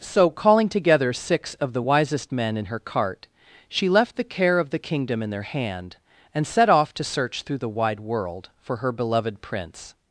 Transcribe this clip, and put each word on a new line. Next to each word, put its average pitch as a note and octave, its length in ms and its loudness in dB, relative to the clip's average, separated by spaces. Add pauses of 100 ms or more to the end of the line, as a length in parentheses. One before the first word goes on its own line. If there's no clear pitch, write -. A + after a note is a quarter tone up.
So, F3+ 280 4
calling G#3+ 360 4
together D3+ 460 4
six - 420 -4
of C3 180 -4
the B2+ 80 -2
wisest C#3+ 520 0
men A2+ 260 -2
in G#2+ 100 -4
her A2 120 -6
cart, G#2 480 -4 (420)
she - 220 -2
left G#3+ 260 4
the B3 80 -4
care F3+ 360 2
of C#3+ 100 -4
the D#3+ 80 -4
kingdom B2+ 460 -2
in G#2+ 80 -4
their G2+ 120 -4
hand, F#2+ 540 -6 (380)
and D3+ 120 -2
set A3+ 220 2
off D3+ 260 4
to - 80 -6
search - 400 -4
through C#3+ 140 -6
the A#2+ 100 -6
wide A2 320 -2
world G#2 520 -6 (100)
for B2 160 -6
her B2+ 160 -2
beloved A2+ 480 -2
prince. - 540 -10 (160)